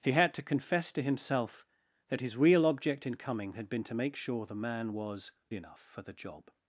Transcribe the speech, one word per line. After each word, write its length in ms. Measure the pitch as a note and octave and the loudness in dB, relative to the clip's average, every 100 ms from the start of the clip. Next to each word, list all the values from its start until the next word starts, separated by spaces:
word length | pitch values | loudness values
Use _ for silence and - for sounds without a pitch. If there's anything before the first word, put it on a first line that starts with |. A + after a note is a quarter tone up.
He 120 | C#3 | 4
had 200 | C#3+ F3 | 4 4
to 80 | - | 0
confess 500 | - C#3+ - F3 E3 | -2 -2 2 -2 0
to 80 | - | -4
himself 640 | C3+ C3 - C3+ A2+ - _ _ _ _ _ | -2 -2 0 0 0 -8 _ _ _ _ _
that 120 | C#3 | -4
his 140 | B2 | -4
real 300 | A2+ D#3 F3+ | 4 8 8
object 400 | D#3+ C#3 D3+ C#3 | 6 4 0 -2
in 100 | C3 | -4
coming 380 | A2+ - A2+ G2 | -4 -4 -4 -4
had 160 | G#2 G#2 | -8 -4
been 140 | A#2+ | -4
to 80 | - | -2
make 220 | A#2 C#3 | -2 -2
sure 300 | C#3 - A#2+ | -4 -4 -4
the 100 | G#2 | -4
man 380 | G#2 A#2 A#2 A2+ | -6 -4 -4 -4
was 380 | G#2+ G#2+ G2+ - _ _ | -4 -6 -6 -12 _ _
"enough 260 | G#2 - - | -10 -10 -20
for 240 | - - | -16 -14
the 120 | G2 | -14
job." 360 | - F#2+ D#2 - _ | -12 -12 -14 -18 _